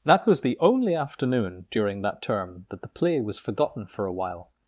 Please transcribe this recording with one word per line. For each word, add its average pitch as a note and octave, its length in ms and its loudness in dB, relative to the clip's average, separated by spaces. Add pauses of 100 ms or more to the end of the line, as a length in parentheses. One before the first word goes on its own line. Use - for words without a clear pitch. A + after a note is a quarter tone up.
That E3+ 220 6
was G3+ 160 4
the B2 180 0
only A3 360 4
afternoon B2 720 -2
during G2+ 320 0
that G2+ 240 -4
term F#2 460 -4
that G2 140 -10
the - 60 -12
play E3 320 0
was G#2 180 -4
forgotten A#2 480 -4
for G2+ 200 -6
a F#2 60 -4
while. F2+ 380 -6 (160)